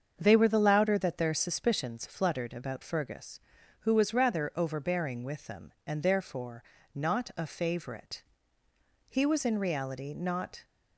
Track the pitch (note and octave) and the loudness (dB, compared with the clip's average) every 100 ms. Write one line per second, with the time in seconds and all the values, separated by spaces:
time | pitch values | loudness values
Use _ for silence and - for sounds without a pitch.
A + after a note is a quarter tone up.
0 | _ _ E3 A3 A3 G#3+ G#3 G3+ G#3+ G3+ | _ _ 6 6 6 6 6 6 4 2
1 | F3 - D#3+ D#3 - - A#3 - A#2+ A#2 | 0 0 0 0 -4 0 0 0 -4 -8
2 | - - F#3 C3+ A#2+ B2 C3 C3 - D#3+ | -12 -2 0 0 -6 -6 -6 -6 -4 -4
3 | - - - - _ - - _ A3+ A3 | -4 -8 -14 -20 _ -20 -20 _ 2 4
4 | G#3 A#3 B3+ F3 D3 - E3 D3+ C#3+ F3+ | 4 2 2 2 -2 -2 -2 -2 -2 0
5 | D#3 A#2+ B2+ D3+ - F#2+ F2+ _ - D3+ | -2 -4 -6 -8 -10 -14 -14 _ -6 -2
6 | F3+ G3 - C3 B2 A#2 - _ _ C#3 | 2 0 -2 -8 -8 -12 -20 _ _ -4
7 | D#3 G#3+ B3 - D#3+ - E3+ F3 - A2+ | 0 0 -4 -8 -8 -4 -2 -2 -6 -12
8 | _ - _ _ _ _ _ _ _ _ | _ -16 _ _ _ _ _ _ _ _
9 | _ C4 C#4+ D4+ A#3+ G#3+ F#3+ D3 C3+ C3 | _ 0 2 2 0 0 -2 -2 -4 -6
10 | C#3 D3 F3+ F3+ F#3 - - _ _ | -8 -4 -4 -4 -6 -12 -20 _ _